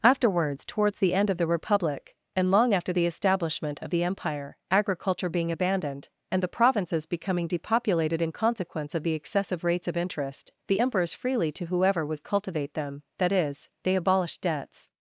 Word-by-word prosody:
Afterwards, 185 - +4
towards 210 -1 0
the 185 -2 +3
end 200 +2 +3
of 190 - +1
the 175 - +2
republic, 170 -2 0 0.2
and 185 0 +2
long 215 +4 +5
after 180 -1 +1
the 175 -1 +2
establishment 165 -4 0
of - - -8
the 170 -1 +2
empire, 155 -6 -4
agriculture 190 -2 +1
being 170 0 -1
abandoned, 165 -5 -1 0.2
and 185 - +2
the 180 - -1
provinces 200 -10 +2
becoming 175 +1 -2
depopulated 170 -3 +1
in 165 -1 +1
consequence 175 -9 -2
of 165 - -1
the 165 -2 0
excessive 180 +2 -2
rates 175 +1 +1
of 175 - -2
interest, 145 -6 -4
the 195 +3 +2
emperors 195 -9 +1
freely 250 -12 0
to 175 - -5
whoever 180 -1 +2
would 150 -1 -5
cultivate 170 -8 -2
them, 145 -1 -5 0.2
that 180 -1 +2
is, 155 -7 0 0.2
they 185 0 +3
abolished 185 -1 +2
debts. 160 -6 -4
175 Hz, 175 wpm, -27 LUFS, 160-195 Hz, 0.2 s, long